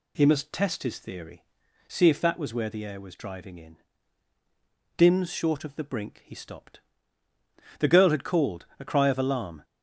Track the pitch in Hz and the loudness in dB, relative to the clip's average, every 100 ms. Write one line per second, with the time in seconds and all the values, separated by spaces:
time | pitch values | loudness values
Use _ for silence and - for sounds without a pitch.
0 | _ - 143 147 - - 190 - 127 - | _ 2 4 4 -2 -4 -4 -2 -6 -8
1 | - 92 82 85 _ _ _ _ _ - | -12 -12 -12 -16 _ _ _ _ _ 4
2 | 175 143 170 - 135 117 110 107 104 98 | 4 6 -2 -2 -6 -4 -4 -6 -8 -10
3 | 98 - 104 95 90 87 80 80 _ _ | -14 -12 -10 -10 -12 -14 -16 -20 _ _
4 | _ _ _ _ _ _ _ _ _ - | _ _ _ _ _ _ _ _ _ 4
5 | 175 185 180 - 160 151 147 - 143 117 | 4 4 -2 -2 -2 -2 -6 -10 -6 -6
6 | 104 - _ - - 82 - - _ _ | -8 -14 _ -18 -14 -16 -16 -20 _ _
7 | _ _ _ _ _ _ - - 143 175 | _ _ _ _ _ _ -20 -4 4 6
8 | 190 147 - 175 131 87 - _ - 143 | 6 2 0 0 0 -4 -14 _ -2 2
9 | 139 127 131 131 95 80 _ _ | 2 2 0 -2 -4 -10 _ _